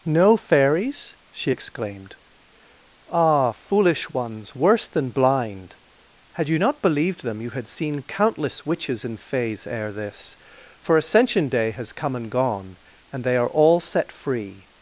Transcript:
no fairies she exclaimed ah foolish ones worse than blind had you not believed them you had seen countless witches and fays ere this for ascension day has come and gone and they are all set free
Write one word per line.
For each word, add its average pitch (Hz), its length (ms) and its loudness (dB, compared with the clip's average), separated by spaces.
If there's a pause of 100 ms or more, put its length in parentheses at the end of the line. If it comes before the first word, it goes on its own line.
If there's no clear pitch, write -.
no 175 300 6
fairies 165 800 0 (160)
she - 200 -4
exclaimed 101 640 -6 (960)
ah 151 400 4
foolish 190 600 0
ones 113 420 -6
worse 185 340 2
than 135 220 -2
blind 117 680 0 (580)
had 160 140 -4
you 156 120 0
not 247 220 0
believed 175 420 0
them 110 180 -6
you 117 80 -6
had 117 180 -8
seen 147 360 -4
countless 196 600 -2
witches 143 400 -4
and 113 160 -6
fays 117 460 -4
ere 107 260 -6
this 104 460 -10 (420)
for 160 180 2
ascension 208 520 2
day 113 220 0
has 107 200 -8
come 139 220 -4
and 117 160 -6
gone 101 480 -2 (340)
and 131 120 -8
they 127 120 0
are 123 120 2
all 160 320 4
set - 320 -4
free 101 560 -6 (140)